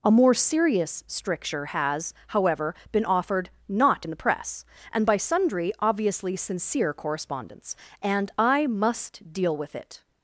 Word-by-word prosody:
A -, -, +5 dB
more 250 Hz, +4 st, +9 dB
serious 280 Hz, -, +2 dB
stricture 155 Hz, -5 st, -4 dB
has, 145 Hz, +2 st, -2 dB
however, 165 Hz, -6 st, +1 dB, 0.2 s
been 215 Hz, 0 st, +2 dB
offered 185 Hz, -1 st, 0 dB, 0.2 s
not 225 Hz, -1 st, +3 dB
in 165 Hz, -, -7 dB
the 160 Hz, -, -6 dB
press, 470 Hz, -, -2 dB, 0.3 s
and 225 Hz, -1 st, +1 dB
by 215 Hz, -2 st, +5 dB
sundry 330 Hz, -, 0 dB
obviously 205 Hz, -3 st, 0 dB
sincere 190 Hz, -, -2 dB
correspondents 155 Hz, +1 st, -7 dB, 0.3 s
and 200 Hz, 0 st, 0 dB
I 270 Hz, +7 st, +4 dB
must 215 Hz, -5 st, -2 dB
deal 180 Hz, -3 st, 0 dB
with 150 Hz, 0 st, -8 dB
it. -, -, -12 dB
200 Hz, 140 wpm, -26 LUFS, 170-225 Hz, 0.3 s, more